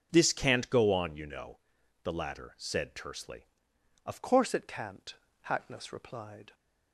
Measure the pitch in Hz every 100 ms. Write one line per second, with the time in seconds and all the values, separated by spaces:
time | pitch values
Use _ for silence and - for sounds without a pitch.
0 | _ 165 160 - 139 123 120 123 107 95
1 | 85 76 76 67 58 - _ _ _ _
2 | - 82 73 69 62 _ - - 71 -
3 | 73 - - 62 _ _ _ _ _ _
4 | - - - 262 226 165 - - 110 95
5 | - - _ _ - 143 - 120 - -
6 | - 120 107 104 107 _ _ _ _